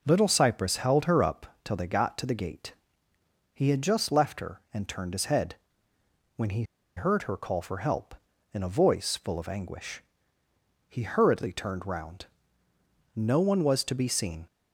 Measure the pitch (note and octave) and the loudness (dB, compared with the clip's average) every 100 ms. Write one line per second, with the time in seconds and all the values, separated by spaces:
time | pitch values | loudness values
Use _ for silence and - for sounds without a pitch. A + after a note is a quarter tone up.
0 | - F3+ G#3 - C3 - F#2+ - B2+ D3 | 4 4 4 6 4 4 -2 0 2 2
1 | D#3 E3+ E2+ - - _ - G2 F2+ G2+ | 4 4 4 0 -16 _ -6 -4 0 0
2 | A#2 - B2+ A2 F2 - - _ _ _ | 0 -2 -6 -4 -4 -8 -18 _ _ _
3 | _ _ _ _ _ _ C#3 C#3 D3 A3 | _ _ _ _ _ _ 2 2 2 0
4 | - D3+ C#3 - F2 F#2+ _ G#2+ G2 - | 2 4 2 -2 -12 -12 _ -8 -6 -6
5 | F2+ F#2+ - D3 F2+ - _ _ _ _ | -6 -4 0 0 0 -8 _ _ _ _
6 | _ _ _ - A2+ G#2+ A2+ _ _ - | _ _ _ -6 -4 -2 -6 _ _ -4
7 | F3 G#3+ - F#2+ - F2+ - G2 D3+ F#2+ | 0 0 -2 -6 -4 -4 -4 -4 -2 -4
8 | - - _ _ _ G#2+ F#2 G#2+ F3+ F2 | -6 -20 _ _ _ -6 -4 4 4 4
9 | - - - E2+ F2 G2 F#2 - - - | -2 -6 -4 -6 -4 -8 -8 -10 -12 -14
10 | _ _ _ _ _ _ _ _ _ - | _ _ _ _ _ _ _ _ _ -8
11 | G#2+ - G#3+ - F#2 - G2+ F#2 F#2+ F2 | -4 2 4 4 -2 -6 -6 -6 -4 -6
12 | D#2 F#2 - _ _ _ _ _ _ _ | -8 -16 -20 _ _ _ _ _ _ _
13 | _ A2+ A2 C#3+ G3 G3 D3 C3 - B2+ | _ -4 2 2 4 4 4 2 0 -2
14 | B2+ - F#2+ D#2+ E2+ _ _ | 0 -2 -4 -8 -14 _ _